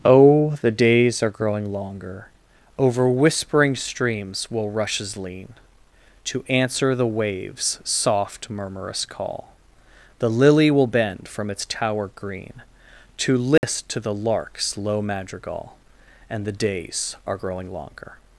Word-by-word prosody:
Oh, 145 Hz, +4 st, +8 dB
the 115 Hz, -, +4 dB
days 120 Hz, +1 st, +4 dB
are 115 Hz, -, +2 dB
growing 105 Hz, -1 st, -3 dB
longer; 95 Hz, -2 st, -10 dB, 0.5 s
Over 125 Hz, -1 st, +3 dB
whispering 145 Hz, +1 st, +3 dB
streams 110 Hz, -6 st, -4 dB
will 110 Hz, -2 st, -4 dB
rushes 105 Hz, -1 st, -3 dB
lean, 95 Hz, -1 st, -12 dB, 0.8 s
To 130 Hz, -, -4 dB
answer 130 Hz, +1 st, +2 dB
the 125 Hz, -1 st, +1 dB
waves' 110 Hz, -4 st, -2 dB
soft 100 Hz, 0 st, 0 dB
murmurous 95 Hz, -3 st, -6 dB
call; -, -, -10 dB, 0.6 s
The 120 Hz, -, 0 dB
lily 150 Hz, +6 st, +6 dB
will 140 Hz, -2 st, +4 dB
bend 110 Hz, -6 st, -1 dB
from 105 Hz, -2 st, -7 dB
its 100 Hz, -, -6 dB
tower 105 Hz, -3 st, -3 dB
green, 100 Hz, -1 st, -12 dB, 0.7 s
To 130 Hz, -, +2 dB
list 135 Hz, +6 st, +2 dB
to -, -, -4 dB
the 110 Hz, -2 st, -4 dB
lark's 110 Hz, +2 st, -2 dB
low 105 Hz, 0 st, -3 dB
madrigal, 100 Hz, -2 st, -8 dB, 0.6 s
And 110 Hz, -3 st, -6 dB
the 105 Hz, -1 st, -7 dB
days 100 Hz, -7 st, -3 dB
are -, -, -4 dB
growing 90 Hz, -1 st, -8 dB
longer. 90 Hz, -, -14 dB
110 Hz, 130 wpm, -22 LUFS, 100-125 Hz, 0.8 s, Oh